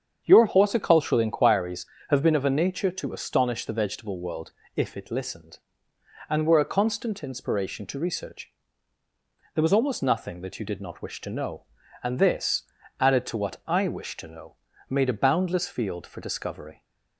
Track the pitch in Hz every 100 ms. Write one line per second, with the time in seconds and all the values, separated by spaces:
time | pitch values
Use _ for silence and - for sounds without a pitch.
0 | _ _ - 202 226 185 202 220 - 165
1 | - 120 110 - 120 101 90 90 - -
2 | - 143 156 156 135 139 180 180 190 185
3 | 127 98 - 143 123 120 - 110 104 -
4 | 107 92 87 82 82 _ _ - 123 104
5 | - 123 135 - 82 - _ _ _ _
6 | _ - - 151 156 160 147 - 220 -
7 | 233 196 135 127 - 107 95 - 101 139
8 | 170 - 82 - - _ _ _ _ _
9 | _ _ _ _ _ - 156 202 277 233
10 | 131 117 - 87 92 - 104 95 92 -
11 | 98 - 104 110 117 80 _ _ _ -
12 | 123 127 190 95 - - _ _ - _
13 | 135 131 - 110 98 - - 180 196 90
14 | - - 80 80 82 _ _ _ - 139
15 | 131 110 135 165 185 175 - - 104 87
16 | - - - - - - 78 - _ _
17 | _